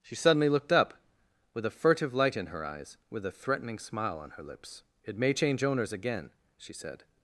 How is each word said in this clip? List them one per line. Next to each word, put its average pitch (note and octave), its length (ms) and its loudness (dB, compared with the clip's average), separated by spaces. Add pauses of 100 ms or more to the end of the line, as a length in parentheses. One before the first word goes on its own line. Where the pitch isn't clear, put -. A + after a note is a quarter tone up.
She - 140 -12
suddenly D3+ 340 6
looked C#3+ 220 2
up, D#3+ 240 4 (580)
with A2 120 -4
a G#2+ 60 2
furtive D#3+ 420 2
light C3+ 240 2
in F#2 100 -4
her D#2+ 180 -6
eyes, D2 320 -10 (120)
with G#2+ 160 -6
a F#2+ 60 -2
threatening B2 480 -4
smile G#2+ 380 -4
on D2+ 140 -12
her - 120 -14
lips. - 400 -16 (200)
"It G#2 140 -8
may C3 160 2
change C3+ 300 0
owners B2+ 300 0
again," G#2 380 -6 (260)
she - 180 -18
said. - 300 -12 (200)